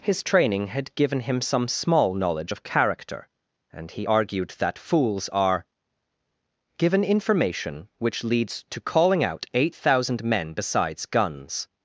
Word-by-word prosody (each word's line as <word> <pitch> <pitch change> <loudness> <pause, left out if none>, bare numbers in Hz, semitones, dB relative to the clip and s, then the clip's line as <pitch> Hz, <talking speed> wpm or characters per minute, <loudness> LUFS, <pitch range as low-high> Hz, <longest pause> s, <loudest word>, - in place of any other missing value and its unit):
His 200 -1 -1
training 100 - +3
had 135 +5 -6
given 145 -2 +1
him 125 +1 -2
some 120 0 0
small 150 - +2
knowledge 85 -4 -2
of - - -7
character, - - -1 0.5
and 80 0 -13
he 105 -1 -7
argued 105 -4 +1
that - - -1
fools 115 - 0
are 95 -2 +1 1.1
given 190 +4 +3
information 200 - 0
which 115 0 -2
leads 115 0 -1
to - - -7
calling 170 -1 +3
out - - -4
eight 145 +7 +2
thousand 125 -3 +1
men 105 -9 -1
besides - - -2
guns. 70 -2 -2
120 Hz, 140 wpm, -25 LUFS, 95-155 Hz, 1.1 s, training